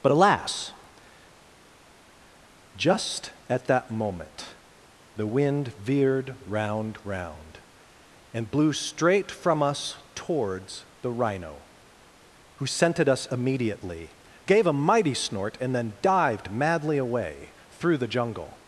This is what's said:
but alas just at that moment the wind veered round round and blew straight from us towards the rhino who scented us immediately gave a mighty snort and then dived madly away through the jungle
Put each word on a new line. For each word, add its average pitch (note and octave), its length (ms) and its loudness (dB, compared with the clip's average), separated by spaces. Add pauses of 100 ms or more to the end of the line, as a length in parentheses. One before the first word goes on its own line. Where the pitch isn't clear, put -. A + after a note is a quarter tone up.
but C3+ 100 6
alas D#3 640 4 (2000)
just - 560 0 (160)
at B2+ 180 -2
that B2+ 240 2
moment G2+ 680 -6 (580)
the G#2+ 120 -4
wind C#3 520 0
veered C3+ 580 0 (100)
round G#2+ 580 -4
round E2+ 560 -10 (720)
and A2+ 180 -6
blew D3+ 220 2
straight F#3 580 0
from D#3 320 0
us C#3+ 340 -2 (180)
towards G2 720 -4 (160)
the B2+ 100 -4
rhino F#2+ 520 -4 (920)
who C#3 100 -4
scented E3+ 420 2
us C3 240 2
immediately A2+ 840 -4 (320)
gave G3 220 4
a D#3+ 60 4
mighty D#3 420 2
snort G#2+ 440 -4
and B2+ 160 -2
then A#2 280 -4
dived D3+ 480 2
madly D3+ 460 0
away A2+ 560 -4 (180)
through E3+ 260 0
the B2 100 -2
jungle A2 500 -4 (100)